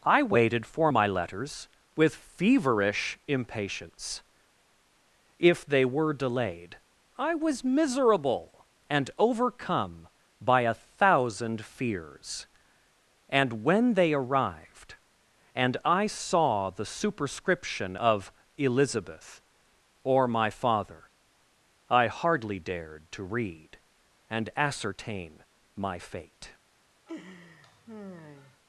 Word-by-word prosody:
I 255 +4 +6
waited 115 - +3
for 155 +5 +2
my 110 -7 +4
letters 125 - -5 0.3
with 160 0 +4
feverish 125 - +1
impatience; 115 -8 -5 1.1
if 175 0 +5
they 140 -3 +4
were 155 +5 +1
delayed 120 - -4 0.4
I 305 +6 -1
was 310 -5 -2
miserable 255 - +2 0.2
and 145 -3 0
overcome 185 - 0 0.3
by 125 0 +5
a 115 -1 +2
thousand 115 - +1
fears; 95 - -7 0.8
and 130 -5 +1
when 220 +9 +4
they 175 -5 +4
arrived 130 - -2 0.6
and 125 0 +1
I 200 +5 +3
saw 145 - +1
the 95 +4 -8
superscription 140 - -3
of 105 -3 +1 0.2
Elizabeth 125 - -1 0.6
or 130 -1 +4
my 115 -2 +1
father, - - -2 0.8
I 125 0 +6
hardly 115 - -1
dared 80 -2 -10
to 100 - -10
read 95 -6 -7 0.5
and 110 -1 -4
ascertain 105 - -4 0.3
my 95 -2 -5
fate. - - -15
125 Hz, 90 wpm, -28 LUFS, 105-160 Hz, 1.1 s, I